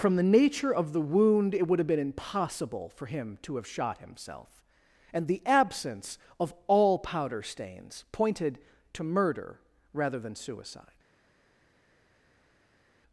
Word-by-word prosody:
From 200 -4 +4
the 175 - +3
nature 270 +7 +5
of 165 -3 -1
the 170 - +1
wound 200 +5 +4
it 185 -3 +1
would 180 +1 +3
have 170 - +1
been 160 -1 +2
impossible 140 -1 -5
for - - -13
him 120 -10 -8
to - - -7
have - - -8
shot - - -5
himself, - - -17 0.5
and 165 -1 -2
the 180 +2 -1
absence 140 - +2 0.2
of 175 0 -3
all 200 -1 +6
powder 140 -12 -5
stains 95 -3 -12
pointed 200 - -1 0.4
to 170 - -8
murder 170 -1 -1 0.3
rather 145 -3 -2
than 115 -3 -10
suicide. - - -13
175 Hz, 135 wpm, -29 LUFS, 145-200 Hz, 0.5 s, all